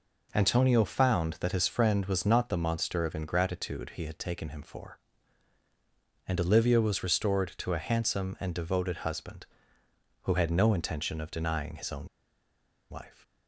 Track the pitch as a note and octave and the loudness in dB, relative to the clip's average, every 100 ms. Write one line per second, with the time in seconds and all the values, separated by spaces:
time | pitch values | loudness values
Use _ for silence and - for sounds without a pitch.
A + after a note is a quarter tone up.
0 | _ _ _ G#2+ G2+ B2+ C3 A#2+ G#2+ - | _ _ _ 2 4 4 6 4 2 2
1 | C3 G2+ D#2+ - F2+ F#2 - - A2+ G2+ | 2 4 0 -2 -2 0 -2 2 4 2
2 | F#2+ F#2 G#2 A#2 - F2 E2 E2 - F2 | 0 0 4 2 2 0 0 0 -2 -2
3 | E2 D#2+ D#2 F2+ F#2 E2 - C#2+ - - | -2 -4 -2 0 0 -2 -6 -6 -6 -6
4 | D2+ D2+ - F2 D#2 D2 - - - - | -8 -6 -6 -4 -6 -8 -10 -12 -12 -18
5 | _ _ _ _ _ _ _ _ _ _ | _ _ _ _ _ _ _ _ _ _
6 | _ _ - F2 F2 A2 A#2 A#2 A2 G2 | _ _ -4 0 4 4 6 4 2 -2
7 | F2+ - G#2 G2 F#2 - - E2 - A#2 | -2 -2 0 0 -2 -6 -4 -4 0 -2
8 | A2+ G2+ F#2+ - F#2 E2+ E2 F#2 F#2 E2+ | 0 -2 -4 -4 -4 -4 -2 0 0 -2
9 | E2+ D#2 - F2+ - _ _ _ _ _ | -4 -6 -10 -16 -18 _ _ _ _ _
10 | _ _ - F2 E2 E2+ A2 G2 - D2+ | _ _ -2 2 2 4 4 2 -2 -4
11 | - D#2+ D#2 E2 D#2+ D#2+ D2 D2+ - C#2+ | -4 -4 -6 -4 -2 -2 -4 -10 -8 -8
12 | D2+ _ _ _ _ _ _ _ _ D#2 | -10 _ _ _ _ _ _ _ _ -14
13 | - - _ _ | -14 -20 _ _